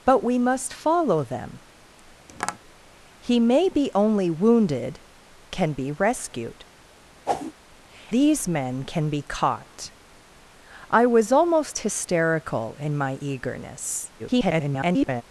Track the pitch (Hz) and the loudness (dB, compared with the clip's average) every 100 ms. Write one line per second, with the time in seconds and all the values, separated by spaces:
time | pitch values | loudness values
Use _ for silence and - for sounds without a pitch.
0 | - 262 233 247 247 262 - - 302 349 | 4 2 2 0 0 -2 -4 -4 0 2
1 | 302 160 131 117 104 - - - - - | 2 0 0 -8 -10 -16 -20 -20 -20 -20
2 | - - - - - - - - - - | -20 -20 -20 -8 -8 -8 -20 -20 -20 -20
3 | - - - 240 233 262 370 311 277 196 | -20 -12 0 2 4 4 4 0 0 2
4 | 214 208 180 156 214 233 196 131 127 160 | 2 2 0 2 4 6 4 -2 -6 -12
5 | - - - - - - 165 143 135 151 | -20 -20 -20 -20 -14 -4 -2 -2 -6 0
6 | 202 254 - - 113 - - - - - | -2 -2 -8 -10 -10 -14 -20 -20 -20 -20
7 | - - - - 320 - - - - - | -20 -12 -6 -6 -6 -14 -20 -20 -20 -20
8 | - 233 294 302 - 156 127 131 139 170 | -4 2 2 2 0 -2 -2 -6 -6 -4
9 | 151 147 - - 147 110 - - - - | -2 -4 -6 -2 0 -2 -10 -18 -18 -18
10 | - - - - - - - - - 220 | -20 -20 -20 -20 -20 -20 -20 -20 0 4
11 | 240 233 214 269 339 320 285 - 214 - | 6 4 4 4 4 2 0 -6 -6 -6
12 | - 170 165 160 - 123 110 113 147 147 | -2 0 2 0 -2 -6 -6 -6 -4 -2
13 | 135 135 143 135 127 113 - - - - | -4 -4 -6 -6 -6 -8 -14 -12 -8 -8
14 | - - - 247 190 160 143 135 170 185 | -10 -14 -2 0 2 0 0 -2 0 0
15 | 277 120 - | 0 -4 -6